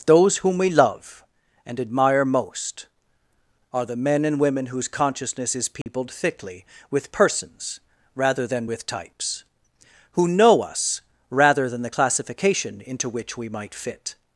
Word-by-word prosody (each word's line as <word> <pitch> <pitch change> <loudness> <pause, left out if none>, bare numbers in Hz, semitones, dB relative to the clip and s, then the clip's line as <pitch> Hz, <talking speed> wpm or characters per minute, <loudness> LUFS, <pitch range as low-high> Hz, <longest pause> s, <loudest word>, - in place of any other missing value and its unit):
Those 180 +5 +8
whom 190 -1 0
we 185 0 +3
love 155 -4 +2 0.4
and 120 +1 -10
admire 135 +3 +3
most 130 -3 -3 0.8
are 125 -1 -2
the 120 0 -8
men 145 +4 +1
and 150 -2 0
women 135 -3 +1
whose 125 0 -4
consciousness 130 -3 -2
is 125 -3 -1
peopled 130 +2 -8
thickly 90 +1 -6 0.2
with - - -3
persons - - 0 0.4
rather 130 -1 0
than 120 -2 -4
with 115 0 -7
types, - - -6 0.7
who 175 0 +2
know 210 +5 +7
us - - -2 0.3
rather 140 0 +5
than 120 0 -7
the 120 - -6
classification 125 - 0
into 130 +2 -5
which 120 0 -8
we 115 -2 -8
might 105 -2 -10
fit. - - -9
130 Hz, 145 wpm, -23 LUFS, 120-145 Hz, 0.8 s, Those